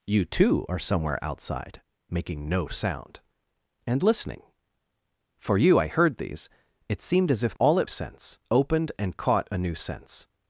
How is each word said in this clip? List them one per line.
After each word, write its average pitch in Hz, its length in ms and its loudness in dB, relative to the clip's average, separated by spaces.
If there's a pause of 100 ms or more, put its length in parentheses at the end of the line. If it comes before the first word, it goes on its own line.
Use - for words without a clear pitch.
You, 101 200 4
too, 196 420 2
are 87 120 -2
somewhere 78 440 -2
outside, - 580 -6 (280)
making 78 400 -4
no 85 180 0
sound: - 520 -4 (680)
and 127 180 0
listening 214 380 0 (1000)
for 101 160 0
you 143 220 6
I 80 80 0
heard 156 300 2
these. - 320 -10 (380)
It - 140 -4
seemed 180 300 2
as 113 120 2
if 117 160 -2
all 160 220 4
at - 80 -2
sense - 500 -8 (120)
opened 147 480 2
and 95 180 -2
caught 110 340 0
a - 80 -2
new 87 180 0
sense. - 500 -8 (240)